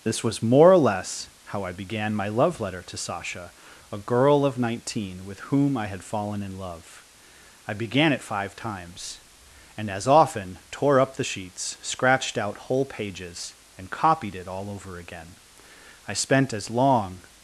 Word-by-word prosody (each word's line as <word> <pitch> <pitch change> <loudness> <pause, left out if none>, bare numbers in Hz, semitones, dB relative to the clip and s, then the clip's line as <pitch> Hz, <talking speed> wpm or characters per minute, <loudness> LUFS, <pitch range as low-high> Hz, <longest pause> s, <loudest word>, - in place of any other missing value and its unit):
This 110 0 -2
was 110 -2 -2
more 135 +10 +9
or 190 - +9
less - - -1 0.2
how 100 -2 -7
I 90 - -6
began 105 +3 -5
my 100 -1 -3
love 130 +11 +1
letter 90 -2 -7
to - - -12
Sasha, - - -7 0.4
a 105 - -8
girl 135 +7 +4
of 135 -2 -1
nineteen 115 -6 -5
with 100 0 -14
whom 140 -1 +1
I 105 - -4
had 95 -3 -11
fallen 105 +1 -6
in 95 -1 -10
love. 85 -3 -14 0.6
I 105 - -4
began 125 +9 +2
it 125 - -2
five 100 0 -6
times, 90 -6 -10 0.6
and 105 -1 -6
as 95 +6 -6
often 115 - +4
tore 140 -1 +3
up 135 0 +1
the 130 - -2
sheets, 90 -7 -6
scratched 130 0 +1
out 105 -3 -4
whole 130 +1 -2
pages, 95 -8 -10 0.2
and 95 0 -16
copied 160 -12 +1
it 90 0 -13
all 95 +2 -9
over 95 -3 -13
again. 85 0 -16 0.7
I - - -6
spent 135 -3 +2
as 105 0 -7
long 120 -6 +2
105 Hz, 170 wpm, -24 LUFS, 95-130 Hz, 0.7 s, more